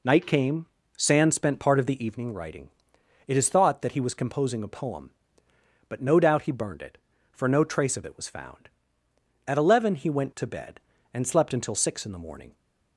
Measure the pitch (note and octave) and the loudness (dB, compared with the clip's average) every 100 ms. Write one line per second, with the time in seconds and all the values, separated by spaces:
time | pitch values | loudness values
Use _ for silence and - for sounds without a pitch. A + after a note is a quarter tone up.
0 | B2+ D#3 - D3 C3 D#3+ D#3+ _ _ - | 4 2 4 0 0 -4 -8 _ _ -4
1 | - D3 D#3+ - D3+ C3+ - C#3 B2+ C3 | 2 4 4 2 -2 0 2 2 2 -4
2 | A2+ A2+ A#2+ G2 D#2+ D2+ C#2 _ _ _ | -6 -6 -10 -8 -10 -12 -18 _ _ _
3 | _ _ - C3+ B2 F#3 F3+ C#3+ B2 C#3+ | _ _ 0 0 4 4 4 2 -4 -2
4 | B2 - A#2+ - C3+ A#2 G#2 - C3 E2 | -4 -2 -4 -2 -2 -4 -8 -8 -8 -8
5 | C2 _ _ _ _ _ _ _ _ A2 | -14 _ _ _ _ _ _ _ _ -6
6 | C3 E3+ D#3+ D3+ - B2 G#2 D#2 C#2 _ | 4 6 6 2 -2 -6 -8 -10 -16 _
7 | _ _ _ - B2+ C#3 D3+ - C3+ - | _ _ _ -4 2 2 2 0 -2 -4
8 | D#2 - - - C2 - - _ _ _ | -10 -14 -14 -14 -16 -18 -20 _ _ _
9 | _ _ _ _ - C#3 D#3 A#3 A3 D#3+ | _ _ _ _ -4 0 4 4 4 -2
10 | E3 C#3 C#3 - A#2 E2+ - - _ _ | -2 -2 -4 -6 -10 -8 -12 -18 _ _
11 | _ A#2+ B2+ E3+ D3+ B2 - G#2 - - | _ -6 0 0 2 -2 -4 -4 -4 -4
12 | G#2+ F2+ E2 C#2 B1+ _ _ _ _ | -12 -12 -14 -16 -20 _ _ _ _